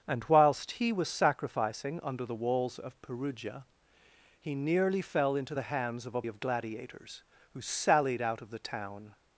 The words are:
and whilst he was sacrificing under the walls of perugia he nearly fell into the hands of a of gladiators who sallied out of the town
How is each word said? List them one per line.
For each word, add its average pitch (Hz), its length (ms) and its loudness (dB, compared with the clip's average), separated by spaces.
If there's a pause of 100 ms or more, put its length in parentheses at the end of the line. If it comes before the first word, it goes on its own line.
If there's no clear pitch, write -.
and 117 180 -2
whilst 151 460 6
he 233 200 -2
was 185 180 0
sacrificing 139 920 0
under 127 240 -6
the 117 100 -6
walls 123 440 -2
of - 220 -12
perugia 127 640 -8 (720)
he 143 160 -6
nearly 185 460 2
fell 139 340 2
into 139 200 -4
the 135 100 -2
hands 120 420 -4
of 117 100 -10
a 123 120 2
of 113 140 -6
gladiators 120 840 -6 (300)
who 135 80 -10
sallied 135 600 4
out 113 200 -2
of 104 80 -14
the 113 100 -8
town 104 540 -10 (240)